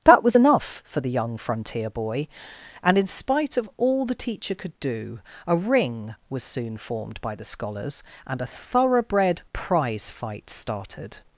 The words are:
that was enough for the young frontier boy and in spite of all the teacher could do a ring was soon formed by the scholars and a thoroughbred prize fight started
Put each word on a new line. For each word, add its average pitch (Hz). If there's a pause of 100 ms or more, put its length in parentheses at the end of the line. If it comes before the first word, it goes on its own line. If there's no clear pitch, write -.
that 226
was 226
enough 254
for -
the 127
young 117
frontier 110
boy 113 (540)
and 185
in 196
spite 285
of 220
all 262
the 240
teacher 208
could -
do 113 (260)
a 170
ring 135 (160)
was 131
soon 113
formed 107
by 107
the 107
scholars - (200)
and 127
a 123
thoroughbred 226 (120)
prize 127
fight -
started - (180)